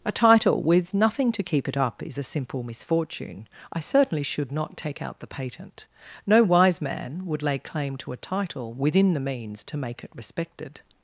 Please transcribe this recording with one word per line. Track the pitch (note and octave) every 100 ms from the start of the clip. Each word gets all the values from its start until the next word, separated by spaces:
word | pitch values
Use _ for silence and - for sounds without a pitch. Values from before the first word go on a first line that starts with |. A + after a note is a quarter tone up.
"A | -
title | - A3+ A3+ G3 -
with | D#3 F3 F3
nothing | G3 A3 - B3+
to | A#3
keep | F#3 D3 C3+
it | C#3
up | B2+ -
is | - C3+
a |
simple | C3+ D3 B2+ C3
misfortune. | A#2+ A#2 - E3 D#3+ - - F#2+ A2+ - -
I | F3
certainly | - C#4 - D#3
should | C#3+ - B2+
not | D3 D#3 -
take | D#3 -
out | C3+ -
the | -
patent. | - C3 - - - - _ - - -
No | A3
wise | G#3 F3 F#3 F3
man | C#3 - A#2 D#3+ F#3
would | D3+
lay | D3 C#3
claim | - D#3 C#3+ C3+
to | -
a | B2+
title | - F#3+ G3 C#3 A#2
within | B2 C#3+ F3 G3
the | D#3
means | C3+ B2+ A2 G#2
to | - D3
make | B2 A#2+
it | - -
respected." | - - E3 - - D3 _ _